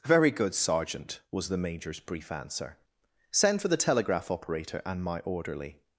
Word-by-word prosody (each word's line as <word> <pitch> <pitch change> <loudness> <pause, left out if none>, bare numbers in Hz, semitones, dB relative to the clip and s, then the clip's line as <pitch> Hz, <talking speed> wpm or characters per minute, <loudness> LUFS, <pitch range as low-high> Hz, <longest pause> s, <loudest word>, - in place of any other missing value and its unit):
"Very 160 0 +8
good, 95 -6 0
sergeant," 80 -3 0
was 95 -1 -3
the 95 -1 -1
major's 85 -2 -6
brief 80 -2 -9
answer. - - -6 0.5
"Send 205 -1 +6
for 200 - 0
the 165 - +4
telegraph 160 - +2
operator 80 -1 -5
and 90 -1 -4
my 85 -1 -3
orderly." 75 -5 -6
90 Hz, 160 wpm, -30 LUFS, 80-130 Hz, 0.5 s, Very